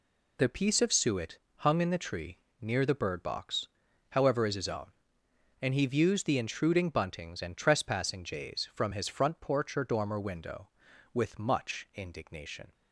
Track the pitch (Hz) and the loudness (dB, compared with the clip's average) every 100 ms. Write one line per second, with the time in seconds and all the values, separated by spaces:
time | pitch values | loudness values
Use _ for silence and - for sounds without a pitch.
0 | _ _ _ - 127 - 107 - 233 - | _ _ _ 0 0 2 0 4 4 4
1 | 123 95 80 - _ _ 147 165 175 180 | 4 0 -4 -12 _ _ 2 4 2 0
2 | - 90 80 - _ _ 107 123 131 104 | -2 -6 -6 -12 _ _ -2 2 2 2
3 | 104 90 - - - - - _ _ _ | 0 -2 -4 -6 -4 -6 -6 _ _ _
4 | _ 135 135 120 107 98 85 80 - _ | _ 4 4 4 0 0 -6 -8 -10 _
5 | _ _ _ _ _ _ 131 135 135 143 | _ _ _ _ _ _ -2 2 2 4
6 | 170 202 - 135 113 - 156 170 175 120 | 4 4 2 0 0 0 2 4 2 0
7 | 98 - 82 85 87 87 - 151 - 101 | 0 -6 -12 -8 -8 0 4 4 2 -2
8 | 87 98 87 76 69 - - - 110 104 | -2 -6 -8 -8 -8 -8 -10 -2 -2 -2
9 | 92 - 143 165 - 143 - 147 131 113 | -6 0 0 0 -2 -2 0 -4 0 0
10 | 104 104 101 87 80 76 101 _ - - | 0 -2 -4 -6 -8 -12 -14 _ -20 -20
11 | _ 123 110 - 107 120 - - - - | _ -2 -2 -2 -2 -2 -2 -10 -10 -12
12 | 92 82 - 80 73 - - _ _ | -10 -12 -12 -12 -12 -14 -16 _ _